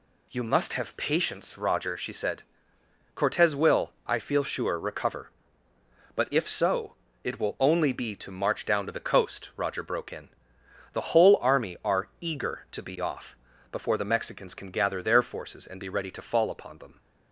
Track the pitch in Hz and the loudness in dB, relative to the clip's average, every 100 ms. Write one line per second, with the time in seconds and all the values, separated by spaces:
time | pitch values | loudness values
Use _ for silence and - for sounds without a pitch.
0 | _ _ _ 123 113 143 - - 117 - | _ _ _ -6 0 0 0 -4 -6 -6
1 | - 156 - 101 - - 101 87 90 87 | -2 0 0 -6 -10 -2 0 0 -2 -6
2 | - - 95 85 - _ _ _ _ _ | -6 -4 -4 -4 -12 _ _ _ _ _
3 | _ - 139 - 170 143 156 117 82 _ | _ 0 0 4 4 6 4 4 2 _
4 | - 120 - 143 139 - 107 85 98 - | -4 -4 0 0 0 -2 0 0 -4 -2
5 | 117 76 - _ _ _ _ _ _ _ | -4 -4 -14 _ _ _ _ _ _ _
6 | - - 117 147 - - 175 147 78 _ | -8 -4 0 0 0 0 2 0 -4 _
7 | _ _ 123 117 107 - 135 170 151 123 | _ _ -6 -2 -2 2 4 4 2 0
8 | 120 101 - 92 101 107 - 104 95 90 | -6 -6 -10 -2 0 0 0 0 0 -8
9 | - 135 104 - - - 85 87 85 87 | 2 2 2 -6 -12 -4 -4 -4 -4 -6
10 | - 80 78 _ _ _ _ - - - | -6 -14 -14 _ _ _ _ -20 -8 -6
11 | - 160 185 202 127 135 104 87 107 95 | 4 8 8 8 4 2 0 -4 0 0
12 | 92 _ 170 147 92 - - - 98 90 | 0 _ -6 -4 -6 -6 -10 -10 -8 -4
13 | 87 71 - - _ _ _ 113 - 107 | -4 -4 -14 -20 _ _ _ -6 0 0
14 | 101 113 - - 95 - 98 101 101 95 | 2 0 0 -8 -12 -10 -6 0 0 0
15 | 95 120 120 95 76 76 - 95 95 101 | 4 4 4 -8 -8 -12 -12 -10 -4 -4
16 | 95 - - 117 107 82 - 78 71 - | -4 -10 0 2 2 -4 -12 -16 -18 -20
17 | _ _ _ | _ _ _